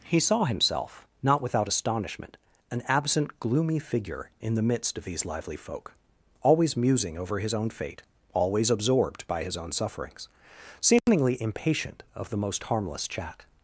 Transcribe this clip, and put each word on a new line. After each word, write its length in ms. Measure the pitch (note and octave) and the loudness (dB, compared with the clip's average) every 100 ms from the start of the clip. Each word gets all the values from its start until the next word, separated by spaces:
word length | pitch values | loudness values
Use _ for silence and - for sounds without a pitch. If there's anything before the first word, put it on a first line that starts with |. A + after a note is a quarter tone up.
He 160 | - E3 | 2 0
saw 260 | - A3+ | 2 2
himself, 640 | E3 G2+ - C#2 - - - _ | 2 2 2 2 -6 -12 -20 _
not 180 | C#3 C#3+ | 2 2
without 260 | B2 A#2 G#2+ | 2 0 0
astonishment, 720 | - A#2+ A2+ F#2+ - - - _ _ _ | -2 0 -2 -4 -10 -14 -18 _ _ _
an 140 | A#2+ - | -6 0
absent 520 | C3+ C#3+ D#3 D3 - | 0 2 0 0 -4
gloomy 400 | A#2 C3+ E3 D#3 | 0 0 0 -4
figure 520 | - B2 G2+ C2 - _ | -2 -4 -2 -10 -12 _
in 160 | A2 | -2
the 60 | A2 | 2
midst 360 | A2+ A#2 - - | 2 0 -4 -6
of 80 | |
these 200 | - E2 | -8 -6
lively 300 | F2 D#2+ E2 | -4 -6 -8
folk, 400 | D2+ - D2+ - _ _ _ _ _ | -10 -10 -12 -12 _ _ _ _ _
always 340 | C3 D#3+ E3 | 4 6 4
musing 420 | A#2+ B2 B2+ F#2+ D#2+ | 2 2 2 0 -6
over 220 | F#2 G2+ | -6 -4
his 140 | G#2+ | -2
own 160 | A2 A2 | -2 -4
fate, 320 | - D2 - _ _ _ | -4 -10 -10 _ _ _
always 360 | F2+ F#2 G#2 A2 | 0 2 2 2
absorbed 580 | A2 A2 B2+ E2+ - - | 2 4 4 2 -2 -6
by 160 | E2+ | -4
his 140 | F2+ F2+ | -4 -6
own 140 | E2 | -6
sufferings, 560 | - A2 - C2 - - _ - - - - | -4 -4 -4 -12 -12 -20 _ -20 -20 -20 -2
seemingly 600 | - A#3+ - F#3+ C3 B2 | 4 6 6 4 4 2
impatient 640 | A2 - D#3+ D3+ - - - | -2 -2 0 0 -4 -12 -16
of 160 | - G2+ | -12 -6
the 100 | G#2 | -2
most 240 | G2+ - | -2 -4
harmless 420 | - A2+ F#2+ C#2+ - | -2 -2 -2 -6 -8
chat. 380 | - - - - _ | -8 -10 -14 -20 _